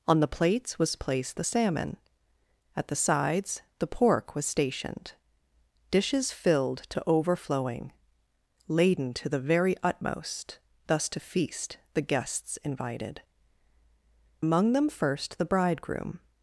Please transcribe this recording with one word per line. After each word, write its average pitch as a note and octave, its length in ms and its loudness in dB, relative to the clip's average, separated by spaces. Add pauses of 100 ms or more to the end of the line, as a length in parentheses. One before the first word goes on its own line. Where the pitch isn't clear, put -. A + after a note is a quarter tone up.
On D#3+ 120 8
the D3+ 80 6
plates F#3 520 0
was D#3+ 160 2
placed C3 400 -2
the - 80 -4
salmon, G#3 560 0 (760)
At - 140 -4
the D3 80 -4
sides D3+ 680 0 (180)
the D#3 60 0
pork F3 480 2
was D3 120 -4
stationed, - 640 -4 (800)
Dishes B3+ 420 2
filled C3+ 580 2
to - 160 -2
overflowing, D#3 880 0 (760)
Laden D#3+ 480 2
to - 140 -6
the C#3+ 120 0
very E3+ 440 2
utmost, - 760 -4 (280)
Thus D#3 240 0
to D#3+ 100 -8
feast - 580 -4 (140)
the D#3+ 100 0
guests - 600 -4
invited; B2 580 -6 (1200)
Among F3 320 4
them C#4+ 160 2
first - 500 -4
the F3 60 2
bridegroom. - 760 -2 (240)